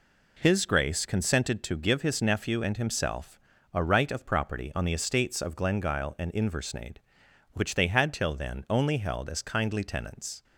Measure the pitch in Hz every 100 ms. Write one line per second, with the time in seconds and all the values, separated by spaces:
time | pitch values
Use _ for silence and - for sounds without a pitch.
0 | _ _ _ - 160 190 - 90 69 87
1 | - 98 - 127 127 107 - 82 85 135
2 | 156 - 110 107 - 117 101 104 117 -
3 | 58 58 - - _ _ _ 90 82 104
4 | 143 127 - 82 69 60 65 92 87 82
5 | - 127 123 - 87 82 92 101 87 71
6 | 73 - 85 107 110 85 - 64 58 -
7 | _ _ _ _ _ - - - 87 120
8 | 147 - 87 71 62 64 - 113 143 147
9 | 92 60 65 76 - 113 110 104 98 67
10 | 57 - - - _